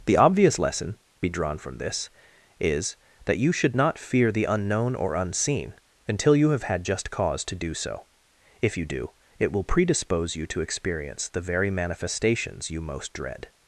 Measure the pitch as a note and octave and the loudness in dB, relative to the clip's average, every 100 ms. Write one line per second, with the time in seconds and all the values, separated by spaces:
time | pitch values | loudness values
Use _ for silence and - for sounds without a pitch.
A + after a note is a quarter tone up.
0 | - F2 D3 F#3+ F#3 - D#2+ - D#2 - | 4 6 6 8 6 4 -2 -2 -8 -10
1 | _ _ F2+ - D2+ D2+ C2+ B1 D#2+ - | _ _ -4 -2 -4 -4 -10 -8 -6 -6
2 | - _ - _ _ _ E2 D2 - - | -8 _ -20 _ _ _ 0 0 -4 -8
3 | _ _ - E2+ C#3+ F3+ D3 B2 D3+ - | _ _ -2 2 2 2 2 2 0 0
4 | - B2+ A#2 G#2+ G#2 G#2 G2+ G#2+ A#2+ B2+ | 0 2 4 2 0 0 0 0 0 -2
5 | F#2 D#2+ F#2 - - C3 C2 - _ _ | -2 -2 -2 -2 -2 -2 -4 -12 _ _
6 | - G#2+ D3 D3 D3+ C#3 - F#2 F2+ F#2+ | -6 2 6 6 6 2 0 -2 -2 -4
7 | - - F2+ C#2 - F2+ E2+ D#2 - - | -4 -2 0 -2 -6 -6 -6 -4 -6 -8
8 | - _ _ _ _ _ A2+ - D#2 C2+ | -14 _ _ _ _ _ 0 0 -4 -4
9 | B1+ _ _ _ F#2+ G2 F#2 - F3 - | -6 _ _ _ 0 0 2 2 4 2
10 | - E2+ E2+ D#2+ D#2+ F2+ E2 - G2 E2 | 0 -2 0 -4 -4 -4 -4 -4 -4 -4
11 | D2 - - F#2 F2 F2 G2 F#2+ F2 E2 | -8 -10 -6 -6 -2 0 0 0 -2 -4
12 | E2+ - A2 A#2 - - - D#2+ D#2+ C#2 | -6 0 0 0 -4 -10 -8 -8 -6 -8
13 | - - C2 - - _ | -10 -10 -10 -10 -16 _